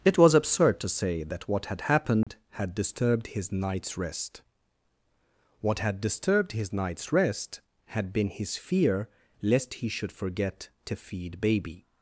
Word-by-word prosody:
It 190 Hz, +1 st, +6 dB
was 170 Hz, -2 st, +11 dB
absurd 155 Hz, -, +6 dB
to -, -, -4 dB
say 85 Hz, -4 st, -1 dB
that 85 Hz, +3 st, -9 dB
what 100 Hz, -1 st, -1 dB
had -, -, -6 dB
happened 120 Hz, -7 st, +2 dB, 0.2 s
had 100 Hz, -5 st, -5 dB
disturbed 115 Hz, +3 st, 0 dB
his 100 Hz, -2 st, -6 dB
night's 95 Hz, -1 st, -3 dB
rest. -, -, -5 dB, 1.2 s
What 110 Hz, 0 st, 0 dB
had 105 Hz, -3 st, -1 dB
disturbed 190 Hz, -, +2 dB
his 110 Hz, -4 st, -4 dB
night's 95 Hz, -4 st, -4 dB
rest -, -, +1 dB, 0.3 s
had 95 Hz, -4 st, -4 dB
been 105 Hz, -1 st, +1 dB
his 105 Hz, -, -4 dB
fear 110 Hz, -, +1 dB, 0.3 s
lest 125 Hz, +5 st, +2 dB
he 115 Hz, -, -4 dB
should -, -, -4 dB
forget 95 Hz, 0 st, -4 dB, 0.2 s
to -, -, -4 dB
feed 90 Hz, 0 st, -10 dB
Baby. 100 Hz, -6 st, -1 dB
105 Hz, 155 wpm, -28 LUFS, 95-115 Hz, 1.2 s, was